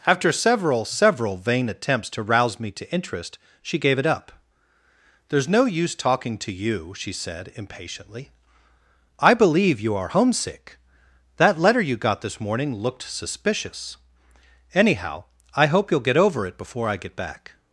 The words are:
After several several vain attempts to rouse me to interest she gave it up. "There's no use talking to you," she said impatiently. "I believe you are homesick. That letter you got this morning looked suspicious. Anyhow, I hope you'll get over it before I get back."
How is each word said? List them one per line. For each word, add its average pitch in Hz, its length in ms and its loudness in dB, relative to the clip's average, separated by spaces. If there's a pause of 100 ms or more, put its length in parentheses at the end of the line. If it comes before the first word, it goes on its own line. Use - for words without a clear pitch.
After 180 260 4
several 170 520 2
several 117 540 2
vain 120 320 0
attempts 117 420 -2
to 113 120 -8
rouse 117 360 2
me 110 120 -8
to - 200 -12
interest 160 460 -6 (240)
she - 160 -6
gave 135 220 2
it 135 80 0
up. - 240 -4 (1000)
"There's 139 180 0
no 220 180 4
use 170 280 -2
talking 127 460 -2
to - 120 -8
you," 95 440 -4
she - 180 -10
said 87 400 -10
impatiently. 104 800 -14 (880)
"I 190 160 6
believe 180 440 4
you 107 160 0
are 92 120 -4
homesick. - 760 -2 (560)
That 170 240 4
letter 220 220 4
you 135 160 -2
got 107 240 -2
this - 180 -8
morning 117 380 -4
looked - 340 -6
suspicious. - 840 -6 (760)
Anyhow, 98 520 0 (300)
I 147 120 4
hope 190 240 2
you'll 131 180 0
get 127 80 2
over 156 300 2
it 87 100 -10
before 113 320 -6
I 104 60 0
get 92 220 -12
back." - 380 -12 (180)